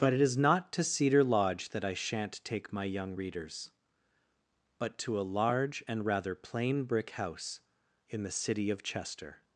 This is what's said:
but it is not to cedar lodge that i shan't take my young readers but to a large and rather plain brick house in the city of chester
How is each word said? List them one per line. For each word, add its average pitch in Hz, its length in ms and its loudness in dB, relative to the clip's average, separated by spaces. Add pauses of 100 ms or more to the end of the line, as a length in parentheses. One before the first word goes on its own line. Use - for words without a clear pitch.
but 135 120 6
it 131 80 4
is 131 140 4
not 147 360 4
to 170 120 -2
cedar 139 400 6
lodge 101 460 2
that 101 160 -4
i 95 80 0
shan't 107 500 -4
take - 300 -6
my 98 120 -4
young 95 300 -4
readers 90 560 -6 (1080)
but 113 220 -6
to 110 200 -2
a 98 80 -2
large 120 580 0
and 110 180 -4
rather 98 300 0
plain 127 480 -2
brick 117 260 0
house - 520 -8 (460)
in 110 140 -6
the 98 100 -6
city 104 380 -2
of 98 140 -4
chester - 580 -8 (140)